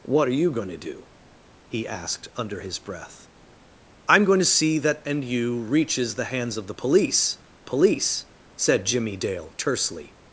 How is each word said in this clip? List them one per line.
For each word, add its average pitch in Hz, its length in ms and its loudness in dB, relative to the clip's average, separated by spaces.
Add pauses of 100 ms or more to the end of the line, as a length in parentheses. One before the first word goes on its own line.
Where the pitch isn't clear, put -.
"What 135 240 2
are 131 60 0
you 160 180 2
going 110 180 -4
to 85 80 -10
do?" 78 300 -12 (600)
he 113 200 -4
asked 92 480 -8
under 104 240 -6
his 95 200 -10
breath. - 480 -14 (800)
"I'm 190 180 6
going 190 140 6
to 180 60 4
see 156 340 4
that 147 280 0
and 143 180 -2
you 120 360 -2
reaches 123 560 0
the 117 100 -2
hands 120 320 -4
of 101 100 -8
the 98 80 -8
police - 640 2 (260)
police," - 600 2 (300)
said 120 300 2
Jimmie 110 320 -2
Dale 92 400 -6
tersely. 85 580 -4 (180)